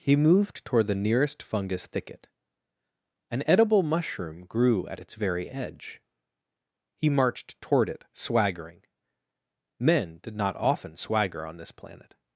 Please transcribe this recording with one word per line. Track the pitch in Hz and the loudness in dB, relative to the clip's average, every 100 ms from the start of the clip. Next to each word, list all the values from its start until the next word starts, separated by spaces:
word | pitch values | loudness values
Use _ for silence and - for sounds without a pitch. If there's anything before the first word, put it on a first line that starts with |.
He | - | 4
moved | 143 151 190 202 - | 4 6 6 2 -6
toward | - 120 104 | 0 2 2
the | 98 | 0
nearest | 104 120 147 - | 2 2 0 -4
fungus | - 107 98 92 | -4 -4 -2 -6
thicket. | - - - - _ _ _ _ _ _ _ _ _ _ _ | -6 -8 -8 -18 _ _ _ _ _ _ _ _ _ _ _
An | 123 | -4
edible | 135 185 220 208 | 2 4 4 2
mushroom | 160 165 160 - 85 82 | 2 -2 -4 -8 -8 -10
grew | 90 113 123 104 82 | -6 2 4 2 -2
at | 85 | -10
its | - | -12
very | - 101 87 87 | -4 -2 -2 -4
edge. | 131 87 80 - - _ _ _ _ _ _ _ _ _ | -8 -10 -10 -18 -20 _ _ _ _ _ _ _ _ _
He | _ 151 | _ 2
marched | 139 127 - - - | 4 2 0 -16 -20
toward | - 139 98 | 0 2 2
it, | 78 - | -4 -14
swaggering. | - - 117 101 87 80 87 _ _ _ _ _ _ _ _ _ _ | -14 0 2 2 -2 -14 -16 _ _ _ _ _ _ _ _ _ _
Men | 127 165 87 82 | 0 2 -2 -10
did | - 104 | -12 -2
not | 98 | -2
often | - 120 - 82 80 | 0 -2 -2 -6 -12
swagger | - 110 101 80 80 | -2 0 0 -4 -10
on | 85 | -12
this | 78 | -16
planet. | - 87 92 - _ _ | -18 -20 -20 -20 _ _